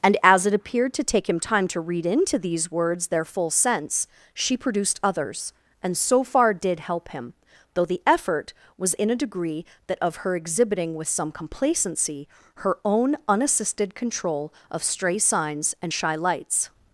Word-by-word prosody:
And 195 +2 +6
as 190 +1 +9
it 205 - +2
appeared 240 +5 0
to 300 - -1
take 215 -8 0
him 170 - +1
time 200 +1 +1
to 170 0 -3
read 170 +1 -4
into 300 - +2
these 170 -2 -2
words 170 +1 -1
their 160 -2 -1
full 170 -1 -4
sense, 245 - +3 0.3
she 255 - 0
produced 205 -6 0
others, 170 -8 -2 0.3
and 180 -1 -2
so 255 0 +4
far 245 -3 +4
did 180 -2 -2
help 170 +1 -6
him, 120 -2 -11 0.4
though 175 0 +2
the 180 0 -4
effort 315 +4 +2 0.2
was 185 -1 +1
in 210 +2 0
a - - +2
degree 175 - -5 0.2
that 185 - -4
of 170 -2 -1
her 185 -1 -3
exhibiting 175 0 0
with 160 0 -8
some 150 +1 0
complacency 160 - -1 0.3
her 190 -2 -1
own 230 +7 +2
unassisted 215 -3 +2
control 175 - -4 0.2
of 165 -2 -6
stray 185 +1 0
signs 150 -6 +2
and 170 -2 -5
shy 160 0 0
lights. 170 -1 0
185 Hz, 175 wpm, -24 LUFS, 165-220 Hz, 0.4 s, as